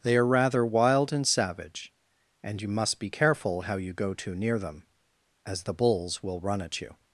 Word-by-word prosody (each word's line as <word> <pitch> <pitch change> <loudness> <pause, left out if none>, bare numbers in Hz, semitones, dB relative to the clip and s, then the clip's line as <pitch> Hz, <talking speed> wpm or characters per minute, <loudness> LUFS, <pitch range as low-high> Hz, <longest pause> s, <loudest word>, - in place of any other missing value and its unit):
They 120 0 +4
are 120 - +6
rather 125 -1 +4
wild 130 +6 +4
and 140 -2 0
savage, - - -1 0.5
and 100 0 -8
you 105 - -6
must 110 +1 0
be 105 -3 -7
careful 150 - +1
how 100 +2 -4
you 95 -1 -7
go 95 +1 -4
too 95 0 -8
near 115 +5 -1
them, 75 -7 -10 0.6
as 95 -2 -6
the - - -5
bulls 95 -9 0
will 90 -2 -6
run 100 +1 -3
at 85 - -6
you. - - -13
105 Hz, 200 wpm, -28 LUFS, 95-120 Hz, 0.6 s, are